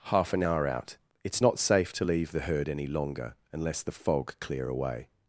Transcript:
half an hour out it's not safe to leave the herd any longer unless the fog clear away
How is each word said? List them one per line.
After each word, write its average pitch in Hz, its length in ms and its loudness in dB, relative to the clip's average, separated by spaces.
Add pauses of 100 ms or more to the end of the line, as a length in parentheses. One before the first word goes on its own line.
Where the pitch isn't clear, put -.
half 95 280 2
an 92 100 2
hour 82 260 2
out 64 300 -4 (260)
it's - 200 0
not 120 180 6
safe 98 340 4
to - 120 -2
leave 85 280 0
the 80 100 -2
herd 73 280 0
any 71 180 -4
longer 71 480 -4 (160)
unless 80 320 -4
the - 80 -4
fog 73 480 -2
clear 65 280 -4
away 64 420 -4 (200)